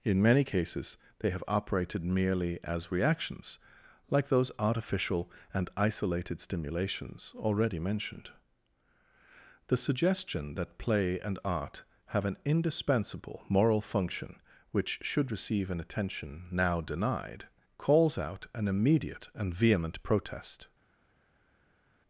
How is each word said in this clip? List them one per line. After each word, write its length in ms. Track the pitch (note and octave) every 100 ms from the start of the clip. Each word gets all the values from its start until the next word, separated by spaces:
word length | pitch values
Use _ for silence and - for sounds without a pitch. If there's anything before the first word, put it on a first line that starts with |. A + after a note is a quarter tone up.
In 180 | A2+ F#2+
many 220 | G#2+ C3+
cases 540 | C#3 F#2 E2 - - - _ _
they 100 | G#2
have 140 | F2+ -
operated 560 | G#2 - F#2+ F2+ G2
merely 560 | E2+ F#2 F#2 F#2+ F2 E2+
as 280 | - E2+ -
reactions 680 | F2+ B2+ D#3+ - - - - - - - _ _
like 200 | C#3+ C#3
those 220 | B2+ B2+ -
artificial 720 | G#2+ A#2 - F#2+ - F2+ E2+ - -
and 160 | F#2+ F2+ -
isolated 640 | G#2+ - G2+ F2 F2 E2
stimulations 920 | - F2 D2 E2 F#2+ - - - - -
already 420 | A2 G2+ A2+ F2+
mentioned. 540 | F2 G#2 - - - - _ _ _ _ _ _ _ _ _ - - _ -
The 100 | B2
suggestion 760 | - B2+ F3 F#3 - E2 D2 E2+
that 220 | F2 -
play 420 | - G#2+ F#2 F2+
and 180 | G#2 F#2+
art 400 | G2 E2+ C#2+ - - _ _
have 180 | G#2+ G2
an 120 | - C#3+
indispensable 1000 | D#3+ E3 - - B2+ G2+ E2+ - - -
moral 320 | G2 A2+ G#2+
function 600 | - A2 F2 - - - _ - _
which 280 | G#2 - -
should 300 | - - C3
receive 380 | G#2+ - G#2+ F#2
an 100 | E2+
attention 680 | E2 - G2 - D2 D2+ F2
now 320 | F2+ F2+ E2+
denied, 640 | D#2 D2+ A2+ G2 G#1 A1+ - _ _ -
calls 400 | - D3+ E3 -
out 280 | D#2 G2 -
an 140 | A#2+ G2+
immediate 600 | G2 B2 D#3 E2 - -
and 200 | - G2
vehement 480 | F2 A2+ G2 E2 -
protest. 680 | - G#2 - - - - - _ _ _ _ _ _ _ _ _ _ _ _ _